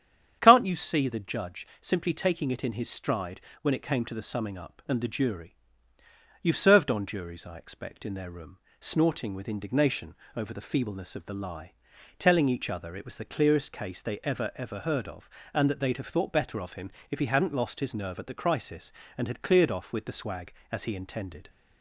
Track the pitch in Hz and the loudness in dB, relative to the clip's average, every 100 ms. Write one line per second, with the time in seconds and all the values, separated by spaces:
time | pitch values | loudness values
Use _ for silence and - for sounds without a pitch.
0 | _ _ _ _ 226 247 190 175 - 160 | _ _ _ _ 8 10 6 -2 0 0
1 | 131 110 101 117 90 - - - - 185 | 2 -2 -4 -6 -6 -10 -16 -14 -2 0
2 | 180 156 185 170 139 127 127 110 123 - | 0 2 0 2 -2 0 -2 -2 -4 -4
3 | - 113 90 95 - - 147 131 - 135 | -2 -2 -2 -10 -18 -4 0 0 0 -2
4 | 117 113 - 123 104 95 85 - - 127 | 0 -4 -4 -4 -4 -6 -12 -14 -2 -2
5 | 117 - 131 92 82 _ _ _ _ _ | -2 0 0 0 -10 _ _ _ _ _
6 | - - _ - 170 - 196 202 - 107 | -20 -20 _ -2 0 4 8 8 8 -2
7 | 101 104 87 85 87 85 - - 92 - | -2 -6 -6 -10 -12 -14 -14 -12 -12 -8
8 | 110 98 90 87 82 90 _ _ - 160 | -6 -6 -6 -10 -14 -18 _ _ -2 2
9 | 160 - 107 95 101 104 101 131 147 - | 2 2 -6 -6 -4 -6 -2 2 2 2
10 | 82 - - - 107 123 - 147 113 95 | -8 -16 -10 -8 -6 -8 -2 -2 -2 -6
11 | 90 101 - 101 95 80 80 _ _ - | -8 -10 -8 -6 -6 -8 -12 _ _ -20
12 | - _ 185 175 139 123 - 90 85 90 | -20 _ 4 6 4 2 -2 -6 -6 -10
13 | - - - - 147 151 - - 101 90 | -12 -12 -10 4 4 4 0 -8 -8 -6
14 | - 107 - 123 110 - 123 101 160 143 | -6 -4 -4 -2 -4 -6 -8 -6 -2 -2
15 | 92 82 - - - 156 143 139 131 123 | -4 -12 -18 -20 -4 2 2 2 0 -2
16 | - 165 190 156 - 104 92 - 98 - | -2 -2 0 0 -2 -6 -6 -8 -12 -12
17 | - - 123 135 180 135 123 - 135 107 | -10 -4 0 2 2 0 -2 -2 -4 -4
18 | 98 90 104 127 175 147 - 85 - - | -4 -6 -8 -2 0 0 -4 -12 -14 -18
19 | - - 113 - - 185 156 95 - 110 | -16 -6 -4 -4 4 6 6 0 -4 -6
20 | - - 110 90 85 - _ 113 - 98 | -6 -8 -6 -6 -10 -18 _ -6 -4 -6
21 | 95 113 95 90 - _ _ _ | -6 -6 -8 -10 -18 _ _ _